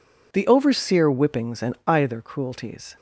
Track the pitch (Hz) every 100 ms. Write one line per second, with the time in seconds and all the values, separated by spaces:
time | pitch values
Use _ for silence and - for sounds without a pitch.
0 | _ _ _ 196 196 262 285 - - 180
1 | 151 131 147 123 117 117 117 - - 160
2 | 139 113 - - 127 120 110 78 - -